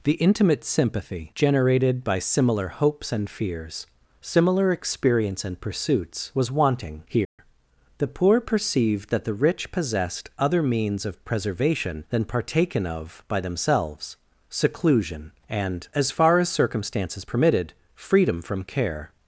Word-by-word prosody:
The 145 - +3
intimate 180 - +4
sympathy 80 -3 -2
generated 130 -2 +3
by 100 -6 0
similar 110 -1 +1
hopes 145 - -1
and 105 -4 -3
fears, 80 -6 -7 0.3
similar 185 +3 +3
experience 115 - 0
and 90 -2 -8
pursuits, - - -2
was 130 -3 0
wanting 125 - 0
here. - - -2 0.5
The - - 0
poor 205 +6 +4
perceived 130 - 0
that - - -1
the 110 - -3
rich 155 - +1
possessed 110 - -3
other 160 +5 +2
means 110 -6 -1
of 95 -4 -8
preservation 105 - -2
than 115 -2 0
partaken 125 - -1
of 80 0 -9
by 100 -3 -1
themselves, 80 -4 -2 0.3
seclusion, 90 - 0
and, 95 -5 -4
as 140 -2 +2
far 160 +4 +5
as 175 0 +2
circumstances 100 - -2
permitted, 120 - +1 0.2
freedom 190 - +2
from 95 +2 -5
care. 90 - -4
115 Hz, 130 wpm, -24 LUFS, 95-150 Hz, 0.5 s, far